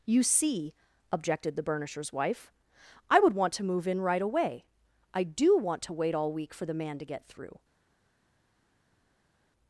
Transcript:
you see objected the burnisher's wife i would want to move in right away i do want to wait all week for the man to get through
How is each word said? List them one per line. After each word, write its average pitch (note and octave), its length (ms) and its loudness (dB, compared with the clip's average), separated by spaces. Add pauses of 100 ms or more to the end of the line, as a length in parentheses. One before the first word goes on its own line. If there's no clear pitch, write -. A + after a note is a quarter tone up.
you A#3+ 180 4
see G#3 500 2 (380)
objected D#3 440 -2
the D#3 80 -4
burnisher's D3 500 -4
wife C#3+ 380 -4 (580)
i E4+ 100 8
would F#4 160 6
want F#3 200 0
to G#3+ 100 -6
move F3+ 240 -2
in F#3 140 -2
right F3+ 200 0
away G#3 440 -4 (480)
i F#3 100 -2
do C#4+ 340 4
want F3+ 260 -2
to F3+ 100 -10
wait D#3+ 220 -2
all D3+ 160 0
week D#3 220 -8
for - 120 -8
the E3 80 -4
man D#3 260 -6
to D3+ 60 -10
get C#3+ 200 -10
through - 340 -16 (2000)